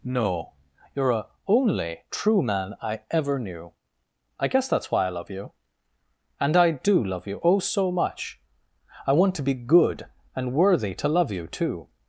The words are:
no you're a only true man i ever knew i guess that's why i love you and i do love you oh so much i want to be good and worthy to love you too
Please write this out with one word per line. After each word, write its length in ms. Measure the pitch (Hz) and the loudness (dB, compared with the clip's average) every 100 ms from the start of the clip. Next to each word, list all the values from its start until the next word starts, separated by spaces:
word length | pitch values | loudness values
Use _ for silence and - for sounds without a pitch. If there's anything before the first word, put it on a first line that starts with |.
no 500 | 123 127 107 87 - _ _ _ - | -2 -2 0 -2 -8 _ _ _ -10
you're 160 | 139 131 | -2 0
a 160 | 113 - _ - | 0 -4 _ 0
only 520 | 226 254 104 85 82 _ | 2 2 0 -4 -8 _
true 320 | - 214 220 | -4 0 2
man 320 | 123 98 95 104 | 2 -2 -4 -8
i 200 | 110 110 _ | -6 -8 _
ever 280 | 165 143 139 | -2 0 -4
knew 360 | 104 85 85 _ _ _ _ _ _ - | -4 -8 -12 _ _ _ _ _ _ -6
i 80 | 139 | -2
guess 200 | 180 - | -2 0
that's 220 | 135 - | -2 0
why 160 | 107 92 | -2 0
i 40 | |
love 200 | 87 85 | -4 -8
you 220 | 95 110 _ _ _ _ _ _ _ _ _ | -8 -10 _ _ _ _ _ _ _ _ _
and 160 | 147 170 | 2 4
i 160 | 175 | 4
do 320 | 147 202 185 | 2 2 2
love 240 | 101 92 104 | 2 -4 -4
you 140 | 98 | 0
oh 160 | 170 196 | 2 2
so 320 | - - 180 | 0 -2 0
much 480 | 180 139 - - - _ _ _ _ _ - - | 0 -2 -4 -14 -14 _ _ _ _ _ -8 0
i 60 | |
want 240 | 147 190 185 | 4 2 2
to 60 | |
be 120 | 135 | -2
good 520 | 131 120 170 120 85 - _ _ | -2 4 6 6 0 -10 _ _
and 200 | - 127 | -6 -2
worthy 400 | 131 196 165 104 | 2 2 2 0
to 140 | 92 147 | -2 0
love 220 | 165 143 | 0 0
you 160 | 95 82 | -4 -6
too 420 | - 165 87 80 _ | -4 -4 -4 -10 _